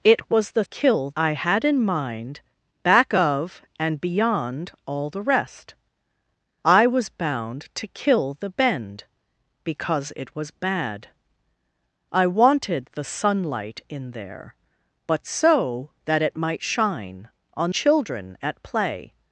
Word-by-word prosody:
It 225 Hz, +1 st, +6 dB
was 220 Hz, -2 st, +2 dB
the 225 Hz, -, +2 dB
kill 195 Hz, -, +1 dB
I 160 Hz, -1 st, +2 dB
had 175 Hz, -, +1 dB
in 285 Hz, -4 st, +3 dB
mind 140 Hz, -, -3 dB, 0.4 s
back 230 Hz, +8 st, +7 dB
of 165 Hz, -2 st, +1 dB, 0.2 s
and 160 Hz, -1 st, -1 dB
beyond 175 Hz, -, -1 dB
all 145 Hz, +1 st, -4 dB
the 195 Hz, +6 st, -7 dB
rest. 275 Hz, +3 st, -1 dB, 0.9 s
I 185 Hz, +7 st, +8 dB
was 245 Hz, -3 st, +1 dB
bound 135 Hz, -4 st, -5 dB
to 220 Hz, -, -5 dB
kill 195 Hz, -, +1 dB
the 200 Hz, -, -6 dB
Bend, 130 Hz, -, -1 dB, 0.6 s
because 150 Hz, -2 st, -3 dB
it -, -, -11 dB
was 155 Hz, 0 st, -7 dB
bad. 180 Hz, -, -4 dB, 1.1 s
I 185 Hz, 0 st, +4 dB
wanted 205 Hz, -, +3 dB
the 150 Hz, -, -6 dB
sunlight 155 Hz, -, -2 dB
in 135 Hz, -4 st, -9 dB
there, 110 Hz, -5 st, -13 dB, 0.5 s
but 160 Hz, -2 st, -1 dB
so 150 Hz, -, +2 dB, 0.2 s
that 155 Hz, 0 st, +2 dB
it 155 Hz, -, 0 dB
might 160 Hz, 0 st, -3 dB
shine 110 Hz, -, -2 dB, 0.3 s
on 170 Hz, +3 st, -1 dB
children 180 Hz, -, +1 dB
at -, -, -4 dB
play. -, -, -4 dB
160 Hz, 130 wpm, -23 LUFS, 140-210 Hz, 1.1 s, I